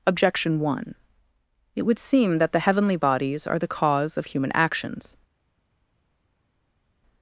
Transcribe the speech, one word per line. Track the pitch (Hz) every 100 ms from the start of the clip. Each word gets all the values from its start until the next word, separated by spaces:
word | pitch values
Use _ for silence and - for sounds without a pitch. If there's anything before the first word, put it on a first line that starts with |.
| -
Objection | 175 190 - 165 156
one: | 151 - - - _ _ _ _ _ _ _
It | -
would | 220 226
seem | - 269 208 160
that | 165
the | 170
heavenly | 196 196 208
bodies | 175 139 131 135 147
are | - 165
the | 165
cause | - 156 143 156 -
of | 165
human | 139 135
actions. | - 165 - - - - - _ _ _ _ _ _ _ _ _ _ _ _ _ _ _ _ _ _ _ _